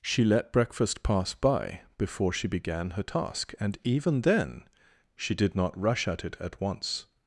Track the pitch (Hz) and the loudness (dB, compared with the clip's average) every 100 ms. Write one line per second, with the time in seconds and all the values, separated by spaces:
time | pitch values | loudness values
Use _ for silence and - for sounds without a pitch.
0 | - - 110 107 - 123 117 - 113 - | 0 4 6 6 4 2 2 0 0 0
1 | - 101 90 - 135 117 50 90 - - | 0 0 0 0 2 2 -2 -10 -16 -4
2 | 98 - 95 - 95 90 85 82 90 85 | -4 0 0 0 -2 -2 -4 -4 -4 -4
3 | - 165 - - - - 104 - 123 131 | -4 -4 -4 -6 -10 -4 -4 -2 0 0
4 | 170 139 139 214 71 58 - _ _ _ | 2 2 4 2 0 -8 -18 _ _ _
5 | _ - - 104 98 98 90 90 104 120 | _ -10 -4 2 2 2 -2 0 0 0
6 | - 85 85 - 87 - 98 92 - - | -2 -4 -6 -8 -10 -4 -4 -4 -6 -8
7 | - _ | -10 _